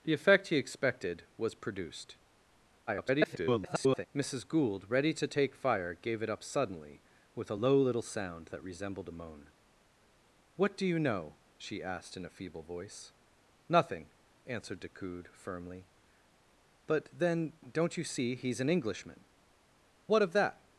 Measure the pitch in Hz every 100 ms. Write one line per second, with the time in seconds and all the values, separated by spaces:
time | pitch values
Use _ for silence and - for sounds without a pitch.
0 | - 151 - 196 190 151 120 - 135 -
1 | 92 85 - - 110 - - 98 80 -
2 | - - _ _ _ _ _ _ - 101
3 | - 139 - - 87 120 92 - 135 131
4 | 92 139 135 131 - 160 127 98 95 127
5 | 151 151 143 147 135 - 135 107 87 87
6 | 117 110 110 104 - 147 113 87 73 71
7 | _ _ _ - 104 104 123 139 131 117
8 | - 110 95 85 82 80 87 87 98 95
9 | 85 85 85 76 71 _ _ _ _ _
10 | _ _ _ _ _ - 202 - 190 165
11 | 147 101 78 - _ _ - 101 85 87
12 | - 95 85 - 92 82 78 87 101 -
13 | - _ _ _ _ _ - 170 - 87
14 | - _ _ _ - 117 - 92 85 -
15 | 95 90 85 - - 90 87 92 92 _
16 | _ _ _ _ _ _ _ _ - 156
17 | - 131 175 165 156 - 127 156 165 -
18 | 147 - 123 127 127 113 131 120 107 92
19 | 85 - - _ _ _ _ _ _ _
20 | - 220 196 196 170 - _